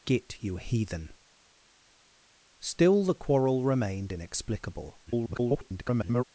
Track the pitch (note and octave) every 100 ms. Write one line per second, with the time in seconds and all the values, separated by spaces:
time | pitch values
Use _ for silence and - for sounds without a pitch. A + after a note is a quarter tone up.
0 | - B2 - - G2+ F2 - A#2 G#2+ E2+
1 | D#2 - _ _ _ _ _ _ _ _
2 | _ _ _ _ _ _ - - E3+ G3+
3 | F#3 - - C#3 C3 C3 C3 C3 G#2 F#2+
4 | G2 F2+ E2+ - - A2 - - C#2+ -
5 | - A#2+ A#2 - A#2+ C#3+ - F#2+ - A#2+
6 | G#2+ A#2+ B2+